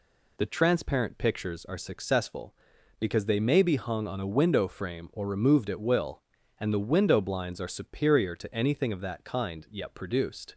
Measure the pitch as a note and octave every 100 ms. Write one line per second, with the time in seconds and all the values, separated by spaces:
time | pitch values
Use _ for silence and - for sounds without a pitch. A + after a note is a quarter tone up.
0 | _ _ _ - G#2 - E3 F3 - C#3
1 | G#2+ - A#2 - F#2 E2+ - F#2 - F#2
2 | - B2+ - - - _ _ _ _ _
3 | A2+ A2+ G2+ G#2 A2 E3+ F3 C#3 A#2+ A2
4 | G#2 F#2+ G2 A2+ E3+ C3+ F#2+ - F#2 E2+
5 | E2+ - G2+ G2 B2 D3 G2+ F#2 A2 A#2+
6 | D2 D2 _ _ _ _ G#2+ G#2 G#2 E3
7 | G3+ A#2+ F#2+ F#2+ F2+ F2+ F2+ - G2 -
8 | D3+ D3 F#2 E2+ - A#2 C3 C#3+ B2 F#2+
9 | F#2+ E2+ - B2+ G#2 E2 - G#2 E2+ -
10 | F2+ B2+ G2 - -